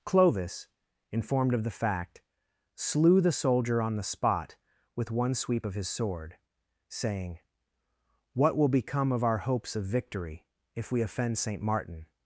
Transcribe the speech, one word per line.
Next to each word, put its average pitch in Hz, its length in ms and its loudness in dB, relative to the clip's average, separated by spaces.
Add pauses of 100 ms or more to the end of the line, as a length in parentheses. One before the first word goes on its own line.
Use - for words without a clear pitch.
Clovis, 135 640 2 (440)
informed 127 420 0
of 110 120 0
the 113 60 -2
fact, 95 520 -4 (520)
slew 170 460 4
the 170 120 2
soldier 120 500 2
on 110 140 -2
the 101 60 -4
spot 95 540 -2 (380)
with 113 160 -4
one 123 240 0
sweep 120 320 -2
of 98 100 -4
his 101 140 -4
sword, 87 480 -6 (500)
saying, 92 520 -6 (960)
'What 143 240 2
will 147 120 4
become 135 420 0
of 120 120 0
our 113 160 2
hopes 123 360 -4
of 104 100 -2
victory 95 600 -6 (280)
if - 160 -8
we 123 100 0
offend 117 380 -2
Saint 104 240 -4
Martin? 85 440 -4 (180)